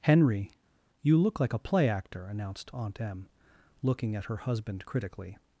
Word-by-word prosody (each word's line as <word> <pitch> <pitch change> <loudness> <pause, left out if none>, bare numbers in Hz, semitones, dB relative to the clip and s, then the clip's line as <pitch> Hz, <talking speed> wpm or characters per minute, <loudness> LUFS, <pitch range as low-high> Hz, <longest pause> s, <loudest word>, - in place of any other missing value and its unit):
"Henry, 145 -11 +6 0.5
you 155 +2 +7
look 180 -2 +4
like 120 -3 +2
a - - 0
play 180 - +4
actor," 95 -3 -5
announced 100 -1 -8
Aunt 115 -4 -7
Em, 95 -4 -7 0.5
looking 125 -4 0
at 100 - -6
her 115 -2 -5
husband 110 -6 -4
critically. 100 -5 -6
110 Hz, 160 wpm, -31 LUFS, 100-130 Hz, 0.5 s, you